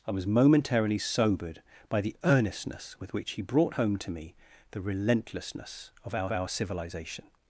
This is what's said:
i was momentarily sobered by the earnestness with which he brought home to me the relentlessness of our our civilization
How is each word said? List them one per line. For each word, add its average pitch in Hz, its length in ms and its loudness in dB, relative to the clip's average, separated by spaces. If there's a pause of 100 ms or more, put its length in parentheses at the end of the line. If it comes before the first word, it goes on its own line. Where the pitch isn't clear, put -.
i 110 40 -2
was 95 140 0
momentarily 117 720 6
sobered 98 640 0 (260)
by 107 140 0
the 101 220 -4
earnestness - 760 0
with - 140 -10
which - 180 -6
he - 100 -8
brought 135 340 2
home 104 240 0
to 98 140 -8
me 80 240 -10 (360)
the 104 100 -8
relentlessness 101 1080 -4 (140)
of 104 100 -6
our 95 180 -2
our 92 160 -2
civilization 85 760 -6 (240)